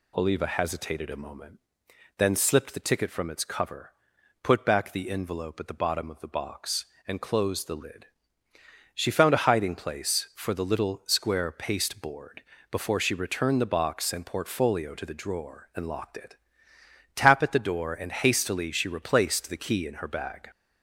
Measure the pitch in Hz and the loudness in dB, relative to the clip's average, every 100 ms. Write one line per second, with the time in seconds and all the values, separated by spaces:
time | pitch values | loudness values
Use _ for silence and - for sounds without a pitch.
0 | _ - 95 92 82 - 87 90 - 80 | _ 0 2 2 0 0 -2 -4 -6 -6
1 | 73 71 73 71 73 - _ _ _ _ | -6 -10 -12 -16 -18 -20 _ _ _ _
2 | - - 101 95 - 139 - - - 127 | -20 2 2 4 4 4 2 -8 0 0
3 | 101 - 85 78 - - 87 71 - _ | 0 -4 -6 -6 -6 -2 -4 -4 -16 _
4 | _ _ _ _ - 123 - 101 - 98 | _ _ _ _ 2 4 6 4 2 -6
5 | 95 98 90 85 80 - - 78 85 82 | -4 -4 -4 -6 -6 -10 -12 -2 -2 -2
6 | 80 76 78 78 69 - - - - _ | -6 -12 -2 -2 -2 -8 -6 -6 -6 _
7 | - 95 - 110 98 95 - 78 73 - | -8 -6 0 2 2 -2 -4 -8 -8 -18
8 | - _ _ _ _ _ - - _ - | -20 _ _ _ _ _ -20 -20 _ -4
9 | - - 156 139 - 117 98 87 - 73 | 0 6 6 8 6 4 2 -4 -8 -6
10 | - - - - - 92 92 107 98 98 | -2 -2 -2 -8 -4 -2 0 2 0 -2
11 | - - 110 92 85 - - 98 - - | -2 -2 2 0 0 -4 -4 -2 -2 -6
12 | 78 73 69 - _ - _ - - 101 | -10 -12 -16 -20 _ -20 _ -6 0 0
13 | - 92 92 - 131 135 113 85 80 - | 0 -2 -4 0 2 2 2 2 0 -2
14 | - 90 87 95 90 - 127 95 76 - | -4 -4 -6 -6 -6 0 2 2 -4 -10
15 | 80 76 101 90 71 69 - - 82 78 | -10 -8 -6 -6 -8 -16 -12 -8 -6 -6
16 | - - - - _ _ _ - - - | -8 -14 -16 -20 _ _ _ -20 -20 -20
17 | _ - 135 139 151 139 104 87 82 85 | _ 6 8 8 4 2 0 -2 -2 -4
18 | 90 - 127 123 - 92 82 80 98 85 | -6 2 2 4 0 -2 -2 -4 -4 -6
19 | - 127 90 - - 87 - 104 76 71 | 2 4 4 0 -4 -10 0 0 0 -8
20 | 76 78 67 - - _ _ _ | -8 -6 -8 -12 -20 _ _ _